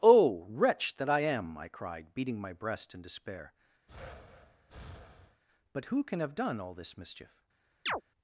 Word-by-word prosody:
','Oh! 455 -2 +10
wretch - - +3
that 140 +1 0
I 145 - +6
am!' 115 - -1
I 80 - -9
cried, 85 -2 -10
beating 130 -5 -3
my 95 -2 -8
breast 85 - -6
in 90 - -14
despair. 90 - -10 2.2
'But - - -5
who 275 +4 +1
can 195 -9 -4
have 150 -2 -3
done 115 -7 -1
all 90 0 -10
this 85 -1 -10
mischief?' - - -14
110 Hz, 145 wpm, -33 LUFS, -, 2.2 s, Oh